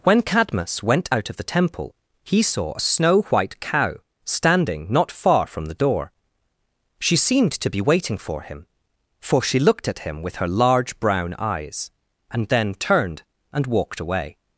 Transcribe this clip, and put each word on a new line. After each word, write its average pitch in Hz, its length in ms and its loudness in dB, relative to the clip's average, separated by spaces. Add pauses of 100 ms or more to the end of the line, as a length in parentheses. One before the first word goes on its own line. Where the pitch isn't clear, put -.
When 226 200 4
Cadmus 175 580 -2
went 123 300 0
out 117 180 -2
of - 80 -10
the - 60 -10
temple, 165 500 -2 (300)
he 202 180 2
saw 85 360 -2
a - 40 -10
snow 175 440 2
white 98 380 0
cow 120 340 -2 (300)
standing 120 680 0
not 151 200 2
far 123 360 2
from 80 200 -8
the 80 80 -8
door. 104 380 0 (840)
She - 180 0
seemed 254 360 2
to - 180 -4
be 98 120 -2
waiting 139 360 0
for 76 240 -8
him, 78 240 -14 (540)
for 135 220 2
she - 180 0
looked 185 280 2
at 104 120 -6
him 78 220 -8
with 87 140 -6
her 90 120 -2
large 123 520 2
brown 92 380 0
eyes, 80 540 -6 (400)
and 117 160 -2
then 107 260 2
turned 101 480 0 (300)
and 139 160 -2
walked 110 320 -2
away. 80 380 -4 (200)